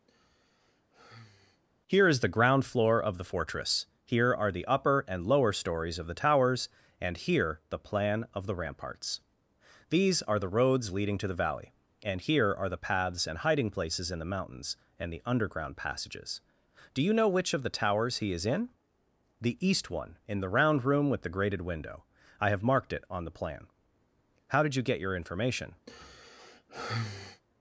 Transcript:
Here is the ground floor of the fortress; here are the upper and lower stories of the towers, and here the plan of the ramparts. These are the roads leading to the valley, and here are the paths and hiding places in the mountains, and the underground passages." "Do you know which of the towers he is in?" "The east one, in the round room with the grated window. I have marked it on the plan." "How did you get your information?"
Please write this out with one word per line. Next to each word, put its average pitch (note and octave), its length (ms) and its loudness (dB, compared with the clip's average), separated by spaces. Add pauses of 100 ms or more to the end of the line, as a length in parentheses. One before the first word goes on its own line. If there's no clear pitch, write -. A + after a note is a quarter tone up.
(1900)
Here F#3+ 200 6
is C3+ 120 6
the G#2+ 80 2
ground B2 380 4
floor A2+ 340 4
of F#2 200 -2
the F#2+ 40 -6
fortress; - 600 -4 (180)
here B2 300 2
are G#2 160 0
the F2 160 -4
upper C#3 420 2
and F2+ 160 -4
lower A#2+ 280 4
stories E2+ 480 -4
of D#2+ 80 -8
the E2+ 80 -6
towers, B2+ 520 2 (320)
and F2+ 160 -2
here F#2 440 0 (100)
the F2+ 80 -4
plan G#2 560 0
of G2 140 -6
the G2+ 80 -4
ramparts. D2 640 -8 (680)
These F3+ 340 2
are G#2 160 0
the F#2+ 80 -2
roads A#2+ 440 2
leading G2+ 280 0
to G#2 80 -4
the F2+ 120 -4
valley, D2+ 320 -2 (300)
and F#2+ 200 -4
here A#2+ 300 2
are F#2+ 180 -2
the F2 160 -8
paths F#2 420 0
and E2 100 -6
hiding D3 320 0
places E2+ 400 -4
in F2 80 -4
the D#2+ 80 -6
mountains, E2+ 520 -8 (200)
and F2 160 -6
the D#2+ 120 -10
underground F#2+ 520 -2
passages." - 640 -8 (540)
"Do C3 80 0
you G#3 100 2
know A3 140 4
which F3+ 260 0
of C#3+ 80 -2
the A2+ 160 -4
towers A2 400 2
he G2+ 140 -2
is F2 160 -2
in?" G#3 220 0 (680)
"The A#2 200 0
east F3+ 320 0
one, D2 260 -8 (100)
in G2+ 120 -4
the F#2 100 -2
round C3+ 360 2
room C#3+ 260 2
with - 100 -2
the E2+ 140 -6
grated G2 260 0
window. E2+ 420 -8 (360)
I G#2 100 4
have G2+ 140 0
marked B2+ 300 2
it D#2 180 -4
on F2 140 -4
the D#2+ 120 -12
plan." E2 300 -8 (800)
"How D3 160 4
did D3 100 0
you C3 80 0
get A2+ 180 -2
your F#2 160 -2
information?" F2+ 600 -4 (1900)